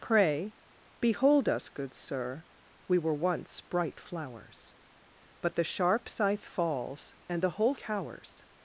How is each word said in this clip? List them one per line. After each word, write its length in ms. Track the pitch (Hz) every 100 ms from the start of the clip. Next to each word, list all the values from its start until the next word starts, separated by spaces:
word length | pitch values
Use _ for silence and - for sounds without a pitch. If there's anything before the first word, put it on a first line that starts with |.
Pray, 540 | - 220 175 147 208 - - - - -
behold 480 | 240 208 269 294 220
us, 220 | 120 -
good 240 | - 139
sir: 500 | - - 135 123 143 - - - - -
We 100 | 180
were 160 | 160
once 480 | 147 175 160 - -
bright 380 | - 175 170 -
flowers; 760 | - 175 139 117 - - - - - - - - - -
But 160 | 170
the 80 | -
sharp 460 | 165 - 180 220 -
scythe 380 | - 202 202
falls 680 | - - 170 139 120 143 - - -
And 140 | 175
the 80 | 180
whole 240 | 156 220 277
cowers. 640 | - 208 139 110 - - - -